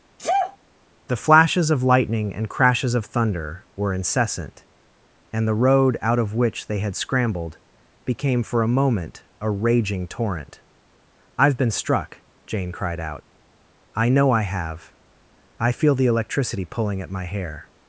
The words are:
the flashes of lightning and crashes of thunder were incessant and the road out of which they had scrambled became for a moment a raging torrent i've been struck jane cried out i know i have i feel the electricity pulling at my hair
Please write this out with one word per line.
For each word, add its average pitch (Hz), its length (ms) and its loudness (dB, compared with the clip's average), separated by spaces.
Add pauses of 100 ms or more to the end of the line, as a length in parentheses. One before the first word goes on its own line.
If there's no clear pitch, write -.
(1080)
the 127 80 0
flashes 160 540 4
of 131 140 2
lightning 113 500 2
and 110 160 -4
crashes 123 460 2
of 113 100 -2
thunder 87 600 -2 (100)
were 101 180 0
incessant 92 680 -4 (680)
and 110 160 0
the 110 160 0
road 131 380 4
out 117 180 0
of 107 160 -2
which 117 320 0
they 107 120 -4
had 98 180 -4
scrambled 95 640 -2 (480)
became 123 360 0
for 117 200 0
a 113 120 2
moment 127 500 0 (160)
a 110 100 -2
raging 101 580 0
torrent 92 520 -6 (760)
i've 135 220 4
been 120 140 2
struck - 500 -4 (240)
jane 92 260 -4
cried 85 280 -4
out 78 240 -8 (680)
i 113 140 0
know 139 220 4
i 113 120 2
have 87 520 -6 (680)
i 120 120 0
feel 147 220 2
the 131 120 2
electricity 113 580 -2
pulling 101 380 -4
at 76 80 -12
my 92 140 -6
hair 85 460 -8 (180)